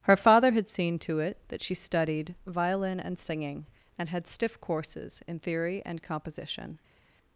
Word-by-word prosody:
Her 195 Hz, 0 st, +10 dB
father 230 Hz, +5 st, +9 dB
had 220 Hz, -4 st, +2 dB
seen 170 Hz, -2 st, 0 dB
to 160 Hz, -1 st, -2 dB
it 175 Hz, +6 st, -1 dB
that -, -, -8 dB
she 185 Hz, -, -1 dB
studied 160 Hz, -1 st, 0 dB
violin 185 Hz, +1 st, 0 dB
and 180 Hz, 0 st, -6 dB
singing 150 Hz, -2 st, -5 dB, 0.3 s
and 175 Hz, -1 st, -3 dB
had 175 Hz, 0 st, -5 dB
stiff 230 Hz, -1 st, -2 dB
courses 160 Hz, -3 st, -5 dB
in 170 Hz, -1 st, -7 dB
theory 170 Hz, +4 st, -2 dB
and 170 Hz, -2 st, -8 dB
composition. 155 Hz, -1 st, -7 dB
175 Hz, 165 wpm, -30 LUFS, 160-190 Hz, 0.3 s, Her